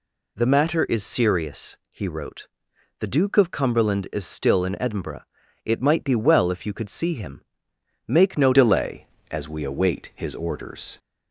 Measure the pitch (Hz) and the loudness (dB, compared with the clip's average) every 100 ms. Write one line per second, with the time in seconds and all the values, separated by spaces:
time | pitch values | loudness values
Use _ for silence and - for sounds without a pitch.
0 | _ _ _ - 117 139 156 170 - 113 | _ _ _ -2 2 2 2 -2 -2 -2
1 | - - 110 90 78 69 - - _ _ | -2 2 2 2 -2 -8 -10 -12 _ _
2 | 98 78 71 - - _ _ _ _ _ | -6 -4 -8 -12 -20 _ _ _ _ _
3 | 214 131 202 - 180 - 131 117 107 101 | -2 0 2 2 2 0 0 2 2 0
4 | 92 104 - - 120 95 92 95 123 104 | -2 -6 -4 0 2 2 0 -2 -4 -4
5 | 82 71 _ _ _ _ - 113 139 165 | -6 -10 _ _ _ _ -4 0 2 0
6 | - 120 120 151 90 90 107 101 107 - | 0 2 4 4 2 -2 -6 -6 -8 -4
7 | 175 139 85 69 _ _ _ _ _ _ | -4 -4 -10 -12 _ _ _ _ _ _
8 | - 143 185 - 135 131 120 82 60 50 | 0 4 4 4 6 6 6 4 0 -10
9 | _ _ _ 78 73 78 69 69 92 78 | _ _ _ -8 -6 -6 -6 0 0 0
10 | - - 78 64 85 73 - - - - | -10 -10 -8 -6 -6 -6 -10 -12 -16 -16
11 | _ _ _ | _ _ _